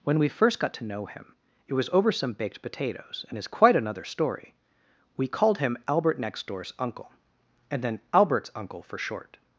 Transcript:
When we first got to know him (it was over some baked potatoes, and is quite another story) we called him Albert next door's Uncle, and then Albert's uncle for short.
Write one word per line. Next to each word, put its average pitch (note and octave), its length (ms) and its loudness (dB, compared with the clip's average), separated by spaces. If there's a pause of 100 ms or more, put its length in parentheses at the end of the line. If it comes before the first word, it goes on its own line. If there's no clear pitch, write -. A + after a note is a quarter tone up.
When D3 160 2
we D3 120 4
first - 300 2
got C3+ 140 0
to - 120 -10
know G#2 180 -6
him - 300 -14 (340)
(it C#3 60 -4
was C3 180 0
over G3+ 180 6
some B2+ 220 -2
baked G#2 300 -6
potatoes, - 640 -8
and A2 100 -8
is G2 100 -8
quite A3+ 280 6
another G#2+ 300 -2
story) - 480 -4 (640)
we C3+ 100 0
called G#3+ 300 2
him B2 180 0 (120)
Albert D#3 300 2
next A2 280 -8
door's F#2 320 -8
Uncle, - 340 -8 (580)
and C3+ 120 -2
then A2+ 180 -4 (140)
Albert's E3 420 4
uncle F#2 260 -10
for - 160 -12
short. - 380 -10 (240)